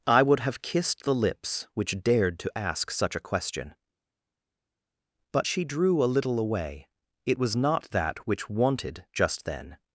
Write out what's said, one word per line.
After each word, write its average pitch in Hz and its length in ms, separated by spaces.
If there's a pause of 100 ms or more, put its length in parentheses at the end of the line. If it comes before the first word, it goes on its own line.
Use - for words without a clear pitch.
I 127 160
would 139 180
have 127 200
kissed - 420
the 139 120
lips - 580
which 101 280
dared 98 380
to - 160
ask 98 340
such - 260
a 85 40
question, - 560 (1600)
but - 160
she 180 200
drew 156 380
a - 20
little 127 340
away. 85 480 (380)
It 131 120
was 120 180
not 139 360
that 80 360
which - 220
wanted 113 640
just - 320
then. 71 320 (180)